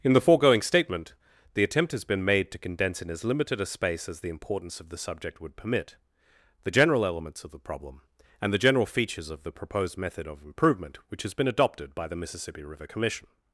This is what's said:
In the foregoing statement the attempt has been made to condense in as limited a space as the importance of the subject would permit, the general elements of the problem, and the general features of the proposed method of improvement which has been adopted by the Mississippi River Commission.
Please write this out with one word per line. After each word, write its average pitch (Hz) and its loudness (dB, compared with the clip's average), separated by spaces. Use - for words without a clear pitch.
In 131 4
the 131 8
foregoing 147 6
statement 90 0
the 104 4
attempt 156 2
has 120 -6
been 95 0
made 98 4
to - -12
condense 92 -2
in 85 -8
as 80 -8
limited 127 -2
a 95 -2
space 87 -4
as 82 -10
the 90 -6
importance - -8
of 82 -18
the 85 -10
subject 82 -10
would 78 -14
permit, 110 -4
the 98 -2
general 135 4
elements 82 -4
of - -16
the 78 -18
problem, 69 -10
and 104 0
the 98 2
general 131 6
features 98 -4
of 78 -10
the 82 -8
proposed 95 -4
method 87 -6
of 76 -12
improvement 85 0
which - -12
has - -8
been 135 0
adopted 113 0
by 82 -6
the 82 -6
Mississippi 82 -10
River 76 -12
Commission. - -4